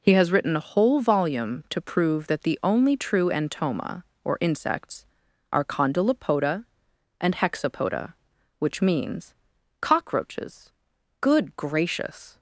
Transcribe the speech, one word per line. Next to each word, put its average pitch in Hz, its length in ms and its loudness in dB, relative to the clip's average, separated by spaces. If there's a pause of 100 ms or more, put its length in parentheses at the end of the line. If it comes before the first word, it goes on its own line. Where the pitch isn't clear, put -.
He 196 120 6
has 185 180 4
written 170 240 2
a 156 120 -4
whole 247 320 2
volume 156 680 0
to - 100 -4
prove 156 460 0
that 156 160 -2
the - 220 -2
only 254 340 2
true 180 320 0
entoma, 151 760 -4 (200)
or - 180 -2
insects, - 640 -4 (480)
are 147 100 2
Condylopoda 151 1000 0 (540)
and 180 160 0
Hexapoda, - 800 -2 (460)
which 151 200 -2
means" 170 540 -2 (460)
"Cockroaches! - 920 -2 (480)
Good 277 360 0
gracious! - 840 -6